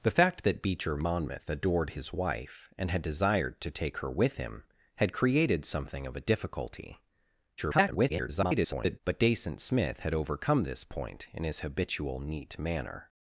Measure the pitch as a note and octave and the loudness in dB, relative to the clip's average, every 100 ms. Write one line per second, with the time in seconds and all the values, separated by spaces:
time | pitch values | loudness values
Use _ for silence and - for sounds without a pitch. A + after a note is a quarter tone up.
0 | A2+ - F3+ - G#2 - G2 F2+ - D2 | 4 4 4 4 0 0 -2 -2 -2 0
1 | E2 F2 C#2 B1+ - D2 F#2+ F2 D2+ D2+ | 0 0 -2 -6 -6 -2 2 2 0 -2
2 | D2+ E2+ F2+ A#1 B1+ - - - F2 F2+ | -2 0 -2 -2 -8 -16 -20 -6 -2 0
3 | D#2 D2+ G2 G#2 B1+ - E2+ - D#2 - | 0 2 2 2 0 -4 -8 -4 -4 -4
4 | C2+ D3+ C3 - A#2 A2 - _ _ - | -4 2 2 0 -8 -8 -16 _ _ 0
5 | G#2 - B2+ C#3 D#3 E2+ - D#2 C#2 C#2+ | 0 2 2 4 4 2 2 0 -2 -6
6 | C2+ C2+ - - F2 - A#1+ - - - | -6 -6 0 0 0 -6 -6 -8 -14 -18
7 | _ _ _ _ _ - D#2 D#3+ G3 E2 | _ _ _ _ _ -4 0 2 2 2
8 | C3 - B1+ E2 F#2 C#3 E2 - E2+ - | 2 2 -2 2 4 4 2 2 0 0
9 | - - A#2 A2+ - C#2+ - B2+ D#2 - | -2 4 4 4 0 0 2 4 2 -2
10 | D#2+ D#2 D2+ D2 - D3 D2 C2 - - | -2 0 0 -4 0 2 2 -2 -4 -6
11 | A#1 G1+ - - E2 D2 D2+ C#2+ F2+ - | -8 -10 -12 -6 -2 -2 -2 -2 -2 -2
12 | C#2+ C2 C#2+ D#2 - - E2 E2 B1 - | -4 -4 -4 -6 -8 -6 -4 -2 -4 -12
13 | - _ | -16 _